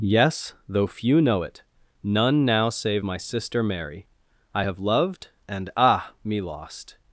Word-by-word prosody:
Yes, 115 +10 +3
though 100 +1 +1
few 130 +10 +2
know 115 - +3
it, - - -13 0.4
none 125 +8 +3
now 110 -2 +3
save 105 -3 -2
my 95 -2 -4
sister 115 +4 -3
Mary, 85 -9 -5 0.5
I 100 0 0
have 95 -2 -4
loved 170 - 0 0.2
and, 95 -2 -7
ah! 125 +2 +4
me 105 -1 -3
lost. 90 - -12
105 Hz, 150 wpm, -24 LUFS, 100-120 Hz, 0.5 s, ah